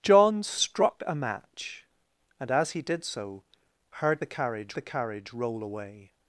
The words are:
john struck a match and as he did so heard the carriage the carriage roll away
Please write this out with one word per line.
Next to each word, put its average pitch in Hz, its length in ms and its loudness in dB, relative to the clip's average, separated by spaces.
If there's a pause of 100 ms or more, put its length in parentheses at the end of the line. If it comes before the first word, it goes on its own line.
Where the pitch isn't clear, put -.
john 208 380 8
struck - 640 0
a 170 80 -2
match - 720 -6 (540)
and 131 100 -8
as 143 220 2
he 165 100 -6
did 170 220 -4
so 98 400 -8 (560)
heard 151 240 0
the - 120 -8
carriage 113 440 -6
the 135 120 -8
carriage 110 460 -6
roll 117 320 -4
away 101 480 -12 (160)